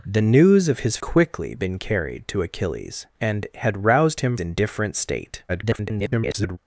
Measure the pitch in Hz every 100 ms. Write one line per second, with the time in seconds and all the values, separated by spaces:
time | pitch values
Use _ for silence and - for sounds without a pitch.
0 | - 104 110 127 185 196 170 127 117 -
1 | - 165 170 - 69 58 92 92 - 104
2 | 73 60 - 101 85 - 92 57 50 -
3 | - _ 110 104 - - 117 101 104 127
4 | 160 - 131 120 85 85 104 - 104 -
5 | - 62 - - - 92 110 113 104 107
6 | 101 117 113 - 101 90